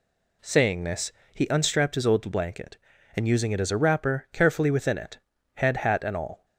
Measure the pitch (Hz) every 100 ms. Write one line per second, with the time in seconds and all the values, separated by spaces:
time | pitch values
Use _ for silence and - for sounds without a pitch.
0 | _ _ _ _ - 151 120 87 85 -
1 | - _ _ - 147 151 156 151 143 139
2 | 120 110 104 95 87 - - - _ _
3 | _ - 113 117 113 101 92 101 160 156
4 | 135 135 - - 170 - 151 139 - 117
5 | - - _ _ _ - 131 127 117 104
6 | 104 92 71 - _